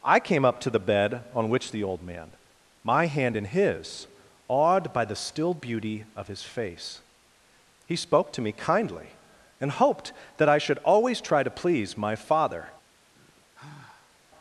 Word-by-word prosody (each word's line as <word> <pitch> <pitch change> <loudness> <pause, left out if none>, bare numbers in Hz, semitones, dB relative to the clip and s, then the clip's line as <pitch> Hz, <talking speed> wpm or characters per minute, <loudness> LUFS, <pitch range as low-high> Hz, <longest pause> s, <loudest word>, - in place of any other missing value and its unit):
I - - +7
came 135 - +2
up 125 0 +3
to 130 +1 -3
the - - +2
bed 105 +4 +1
on 115 -2 0
which 130 +2 -1
the 110 -2 -5
old 95 -3 -5
man 85 -3 -15 0.5
my 165 +3 +4
hand 135 -8 0
in 105 - -3
his, 190 - -1 0.4
awed 190 +1 +3
by 120 -2 +1
the 105 -2 -8
still 165 - -2
beauty 110 -7 -7
of 100 0 -11
his 100 0 -10
face. - - -9 0.8
He 170 - -3
spoke 150 -3 +2
to 130 - -6
me 105 -2 -3
kindly, - - -1 0.5
and - - -2
hoped - - +1 0.2
that 155 - +4
I 145 0 +7
should 145 -1 0
always 225 +1 +4
try 155 -10 +2
to 125 - -3
please 110 - -2
my 105 +1 -2
father. 155 +7 -1
125 Hz, 160 wpm, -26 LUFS, 105-155 Hz, 0.8 s, I